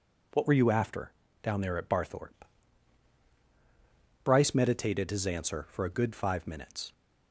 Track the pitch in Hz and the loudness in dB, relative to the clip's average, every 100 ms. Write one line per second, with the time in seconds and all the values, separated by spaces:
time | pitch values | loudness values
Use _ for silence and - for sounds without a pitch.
0 | _ _ _ - 147 143 117 110 113 - | _ _ _ -2 4 6 6 4 0 -6
1 | - _ _ _ 113 101 95 87 85 95 | -12 _ _ _ -4 -2 -2 -4 0 -2
2 | 87 - - _ - _ _ _ _ _ | -2 -10 -14 _ -20 _ _ _ _ _
3 | _ _ _ _ _ _ _ _ _ _ | _ _ _ _ _ _ _ _ _ _
4 | _ _ - 131 147 135 123 120 113 95 | _ _ 4 4 4 2 2 0 -2 -2
5 | 90 101 95 87 - 80 - - 90 87 | -2 -2 -2 -4 -4 -8 -8 -6 -4 -2
6 | 120 110 101 90 - 78 65 - - _ | -4 -2 -4 -2 -6 -12 -12 -14 -14 _
7 | _ _ _ | _ _ _